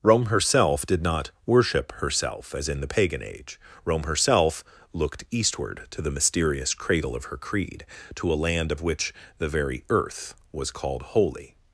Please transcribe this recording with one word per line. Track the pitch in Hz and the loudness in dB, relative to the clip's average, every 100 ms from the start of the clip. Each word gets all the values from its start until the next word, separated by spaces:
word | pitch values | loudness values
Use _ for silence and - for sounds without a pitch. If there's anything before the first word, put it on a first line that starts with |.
Rome | 107 113 | 8 6
herself | 117 104 - 135 85 71 | 6 2 4 4 4 2
did | - 92 | 0 0
not | 85 80 - _ | 2 -2 -4 _
worship | - 123 117 69 - | 4 4 4 0 -4
herself, | - 71 - 65 53 - | -6 -2 -2 -2 -6 -8
as | 71 76 | -6 -4
in | 71 | -4
the | 71 | -2
pagan | - 92 64 | 2 2 0
age. | 50 50 - - - - | -8 -12 -16 -18 -20 -8
Rome | - 80 | -2 -2
herself | 80 78 - 110 80 - - - - | 0 0 4 6 4 2 -14 -20 -12
looked | 85 73 - - | -4 -4 -4 -6
eastward | 120 107 - 55 - - | 0 0 -2 -8 -8 -12
to | - | -6
the | 73 | -4
mysterious | 69 - 87 80 69 65 | 0 0 2 0 0 -4
cradle | - - 85 69 | -4 0 0 0
of | 60 | -6
her | - 69 | -10 -12
creed, | - 104 87 - - - - | -4 -4 -4 -10 -18 -18 -16
to | - 87 | -4 0
a | |
land | 76 82 85 80 | 2 2 0 0
of | 76 | -2
which | 85 80 - - - _ | -2 -2 -6 -8 -20 _
the | 78 | -2
very | 76 69 64 - | 0 -2 -4 0
earth | 107 - - - - - | 0 0 -8 -14 -16 -12
was | 73 67 | -8 -6
called | - 69 65 | -6 -6 -6
holy. | - 113 90 65 - _ _ | 0 2 2 -2 -18 _ _